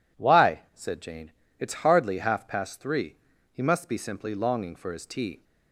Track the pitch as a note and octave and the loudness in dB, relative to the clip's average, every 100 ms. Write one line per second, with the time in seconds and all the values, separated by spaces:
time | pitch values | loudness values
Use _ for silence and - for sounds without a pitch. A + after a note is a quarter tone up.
0 | _ _ A2 E3 A#2 D#2 _ _ - E2 | _ _ 6 8 6 2 _ _ -8 -8
1 | - E2 D#2+ _ _ _ C3 - D3+ F3 | -10 -14 -16 _ _ _ -10 0 4 4
2 | A2+ F#2 A2+ G#2+ - G2+ F#2+ - C3 D3+ | 2 -4 -2 -2 -4 -6 -6 -10 -4 -4
3 | E2 _ _ _ _ - C3+ E3+ - G#2+ | -4 _ _ _ _ -4 0 0 -2 -6
4 | - G2 G#2+ G2+ A#2 B2 F#2 E2+ F#2+ E2 | -6 -8 -8 -2 -2 -2 -4 -8 -10 -10
5 | - - A2 D2 _ _ _ | -10 -6 -6 -8 _ _ _